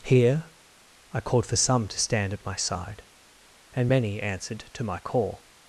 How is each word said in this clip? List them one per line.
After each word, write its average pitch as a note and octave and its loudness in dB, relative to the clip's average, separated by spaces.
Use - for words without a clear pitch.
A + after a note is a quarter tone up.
Here B2+ 4
I A#2+ -2
called - 2
for - -2
some A#2 2
to - -8
stand G2+ 0
at - -12
my F#2+ -6
side, F2+ -6
and B2 0
many A2+ 2
answered G#2 -6
to B2 -8
my F#2 -4
call. F#2+ -4